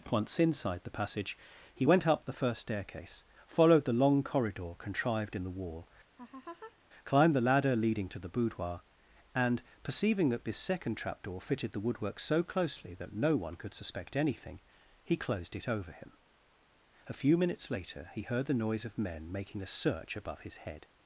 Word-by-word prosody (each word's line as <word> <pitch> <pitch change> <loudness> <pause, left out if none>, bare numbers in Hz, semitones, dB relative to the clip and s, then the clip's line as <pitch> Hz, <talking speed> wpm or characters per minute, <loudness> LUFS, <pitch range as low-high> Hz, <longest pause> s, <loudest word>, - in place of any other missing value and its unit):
Once 120 +8 0
inside 145 - +2
the - - -11
passage, - - -3 0.4
he 130 - 0
went 165 +4 +7
up 155 -1 +4
the 130 - -6
first 125 -4 -1
staircase, 105 -4 -7 0.2
followed 165 -3 +8
the 125 - +1
long 140 +3 +6
corridor 100 -12 -2
contrived 105 +1 -2
in 100 - -4
the 95 - -6
wall, 85 -3 -9 1.2
climbed 150 +4 +7
the 135 - +3
ladder 135 +2 +5
leading 110 -4 +1
to - - -10
the 95 - -10
boudoir, 90 -5 -2 0.5
and, 120 -2 +2 0.2
perceiving 190 +3 +2
that 120 -1 -2
this 110 - -4
second 175 - -2
trapdoor 90 -3 -7
fitted 120 +2 -3
the - - -4
woodwork 105 -2 -3
so 155 +2 +3
closely 170 - -3
that 100 - -11
no 150 +9 +3
one 85 - -6
could - - -11
suspect - - -6
anything, - - -2 0.4
he 170 - +1
closed 95 - -4
it - - -6
over 100 -9 -3
him. - - -18 0.9
A - - -7
few 150 +5 +4
minutes 180 0 0
later 110 -10 -7
he 110 - -6
heard 125 +4 -2
the 150 - +1
noise 110 -2 0
of 115 -2 -10
men 85 -7 -5
making 100 +1 -7
a 95 - -9
search - - 0
above - - -9
his - - -11
head. - - -13
115 Hz, 180 wpm, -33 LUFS, 100-140 Hz, 1.2 s, followed